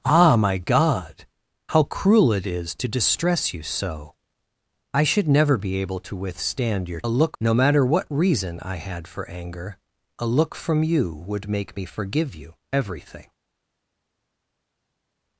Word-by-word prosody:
Ah, 165 Hz, -1 st, +7 dB
my 100 Hz, -4 st, +2 dB
God! 90 Hz, -, 0 dB, 0.4 s
how 155 Hz, -, +5 dB
cruel 195 Hz, -, +4 dB
it 100 Hz, -2 st, -2 dB
is 90 Hz, -3 st, -4 dB
to 125 Hz, -, -3 dB
distress 165 Hz, +9 st, +2 dB
you 80 Hz, -3 st, -9 dB
so! 80 Hz, -4 st, -5 dB, 0.8 s
I 140 Hz, +2 st, +4 dB
should 185 Hz, +4 st, +2 dB
never 145 Hz, -1 st, +5 dB
be 95 Hz, -2 st, -4 dB
able 95 Hz, -1 st, -4 dB
to 95 Hz, -, -10 dB
withstand 95 Hz, +1 st, -3 dB
your 85 Hz, -1 st, -7 dB
look; 145 Hz, +7 st, +1 dB
no 115 Hz, 0 st, +1 dB
matter 135 Hz, +3 st, +4 dB
what 165 Hz, +9 st, +1 dB
reason 140 Hz, -, 0 dB
I 95 Hz, 0 st, -6 dB
had 85 Hz, -1 st, -9 dB
for -, -, -9 dB
anger, 90 Hz, +2 st, -10 dB, 0.4 s
a 120 Hz, -, -4 dB
look 140 Hz, +7 st, +1 dB
from 155 Hz, -2 st, 0 dB
you 155 Hz, -, +1 dB
would 105 Hz, -1 st, -5 dB
make 100 Hz, -1 st, -5 dB
me 95 Hz, -, -5 dB
forgive 110 Hz, -, -4 dB
you 80 Hz, +1 st, -16 dB, 0.2 s
everything." 100 Hz, -, -5 dB
105 Hz, 150 wpm, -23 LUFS, 90-145 Hz, 0.8 s, Ah